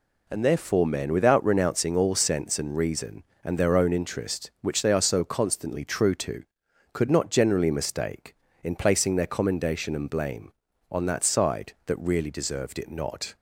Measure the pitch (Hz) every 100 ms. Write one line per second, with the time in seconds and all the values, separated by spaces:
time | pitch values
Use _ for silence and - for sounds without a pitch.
0 | _ _ _ 104 123 165 - 95 82 71
1 | 71 85 113 135 104 98 90 - 82 87
2 | 95 95 - 76 71 - 73 76 82 76
3 | 57 52 _ _ - 87 87 90 90 87
4 | 87 - 55 - - _ - - 110 98
5 | - 95 82 - 101 - 78 71 71 -
6 | 107 90 - 55 - _ _ _ _ -
7 | 120 165 - - 113 95 82 73 - -
8 | 53 - - _ _ _ 85 87 104 98
9 | 98 92 85 - 98 90 82 80 - 76
10 | 73 80 73 58 52 _ _ _ _ 92
11 | 90 87 - - 90 53 - _ - -
12 | 85 87 76 71 67 69 65 - - 80
13 | 76 - - -